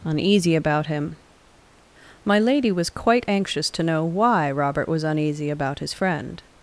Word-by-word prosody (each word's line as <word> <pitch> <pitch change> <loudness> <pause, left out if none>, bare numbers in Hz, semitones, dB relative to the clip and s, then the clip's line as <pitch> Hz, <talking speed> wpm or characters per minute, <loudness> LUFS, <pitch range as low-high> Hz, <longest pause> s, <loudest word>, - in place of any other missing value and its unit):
"Uneasy 170 +2 +2
about 155 0 0
him!" 155 +1 -5 1.1
My 205 0 +4
lady 245 +1 +3
was 175 -3 -1
quite 235 +1 +1
anxious 195 -7 0
to 170 - -3
know 160 -1 0
why 190 -3 +2
Robert 140 +1 -1
was 160 -1 -2
uneasy 150 -1 -2
about 145 -1 -4
his - - -5
friend. 185 -6 -3
160 Hz, 155 wpm, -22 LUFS, 150-195 Hz, 1.1 s, My